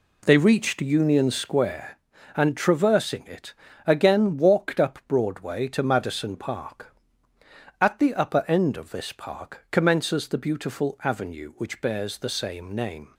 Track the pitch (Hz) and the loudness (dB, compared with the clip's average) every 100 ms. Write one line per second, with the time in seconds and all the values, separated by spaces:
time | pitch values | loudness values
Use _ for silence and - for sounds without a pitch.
0 | _ _ - 147 185 220 - - 139 151 | _ _ 4 6 6 4 0 -6 -2 2
1 | 156 147 131 - - 143 110 78 - - | 4 4 2 -2 -2 0 0 -4 -14 -20
2 | _ _ - - 151 139 - 156 208 214 | _ _ -10 0 0 2 0 2 4 2
3 | - - - 85 - _ - - - 151 | 0 -10 -12 -18 -20 _ -20 -6 0 4
4 | 190 202 208 143 170 196 - - 139 - | 6 4 2 4 4 4 0 -2 -2 -2
5 | _ 135 107 92 101 90 131 139 135 127 | _ 0 0 -6 -8 -6 -4 -2 0 0
6 | 113 - 107 95 - 104 80 - - _ | 0 -8 -8 -8 -8 -10 -12 -18 -20 _
7 | _ _ _ _ _ - - _ 208 - | _ _ _ _ _ -20 -20 _ 0 2
8 | 294 220 151 147 - 170 170 95 78 92 | 0 0 0 0 2 2 2 -2 -8 -10
9 | - - - 73 - - _ - 170 170 | -10 -12 -14 -14 -14 -18 _ 0 2 0
10 | - 156 - 139 151 151 139 - 143 - | -2 -4 -4 -6 -4 -6 -8 -4 -6 -4
11 | 139 113 90 78 76 - 117 - 123 107 | -4 -4 -8 -10 -16 -10 -10 -6 -4 -4
12 | 101 - 123 - 101 87 90 104 113 80 | -8 -8 -8 -6 -8 -10 -10 -8 -6 -8
13 | 73 | -16